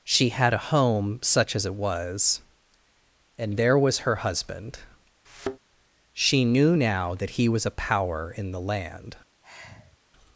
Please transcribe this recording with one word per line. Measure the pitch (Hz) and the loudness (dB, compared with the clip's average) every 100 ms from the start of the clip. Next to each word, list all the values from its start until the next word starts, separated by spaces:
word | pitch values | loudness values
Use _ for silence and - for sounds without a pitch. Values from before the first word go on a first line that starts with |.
She | - - 123 | 0 2 2
had | - 127 | 2 2
a | 110 - | 2 0
home, | 151 127 107 101 110 | 2 4 2 -2 -2
such | - - 113 | 2 2 2
as | 107 | -2
it | 95 | -4
was. | 98 101 85 87 98 - - - _ _ _ _ _ _ _ _ - | -4 -4 -2 -4 0 0 0 -6 _ _ _ _ _ _ _ _ -8
And | 110 101 | -4 0
there | 117 139 | 4 4
was | 139 - | 4 2
her | - 107 | -2 -2
husband. | 104 87 - 92 110 - - - _ _ _ - 403 - _ _ _ _ _ | -2 -4 -6 -12 -12 -16 -20 -20 _ _ _ -8 -8 -8 _ _ _ _ _
She | - - 139 | -4 2 4
knew | 120 123 151 | 4 4 4
now | 170 117 95 90 92 | 4 2 0 -2 -4
that | 98 | -4
he | - 120 | 0 2
was | 113 107 | 2 -2
a | |
power | - - 104 92 80 85 | -4 0 0 0 -4 -6
in | - 98 | -8 -8
the | 92 | -6
land. | 92 104 87 90 101 - _ _ - - - - - _ _ _ - | -4 -4 -6 -12 -16 -18 _ _ -20 -20 -20 -20 -20 _ _ _ -20